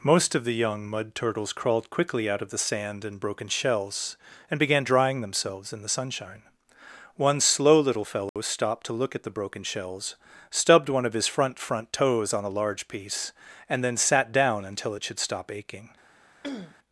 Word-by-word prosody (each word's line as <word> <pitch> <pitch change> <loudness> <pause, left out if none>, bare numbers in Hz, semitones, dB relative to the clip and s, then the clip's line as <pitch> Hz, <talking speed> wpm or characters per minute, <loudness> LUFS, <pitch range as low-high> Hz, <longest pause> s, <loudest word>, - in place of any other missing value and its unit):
Most 175 +1 +5
of 155 -7 0
the 120 -1 -1
young 105 -2 -2
Mud 110 +1 -6
Turtles 110 -3 -3
crawled 115 -3 -1
quickly 125 -10 -1
out 100 0 -1
of - - -8
the - - -9
sand 105 -1 -2
and 100 -2 -10
broken 100 0 -7
shells, 100 -1 -1 0.3
and 155 - -2
began 145 -2 +4
drying 130 +1 +3
themselves 95 -1 -4
in 110 -2 -12
the 110 - +1
sunshine. 130 -1 -7 0.8
One 140 +1 +3
slow 145 +3 +8
little 130 -8 0
fellow 100 +2 -6
stopped 110 0 -2
to - - -6
look 130 +3 -3
at - - -6
the - - -9
broken 105 -1 -8
shells, 95 +1 -6 0.3
stubbed 165 -4 +7
one 130 -2 +1
of 115 - -2
his 110 -2 +2
front 135 -4 0
front 110 +1 -5
toes 120 -7 +2
on 100 - -1
a 100 -1 -6
large 105 -2 -3
piece 100 -1 -5 0.4
and 130 -1 -1
then 125 -1 -1
sat 115 +2 +4
down 130 -7 +3
until 100 +2 -6
it 100 - -9
should - - -5
stop - - -3
aching. 105 +2 -13
110 Hz, 190 wpm, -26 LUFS, 105-130 Hz, 0.8 s, slow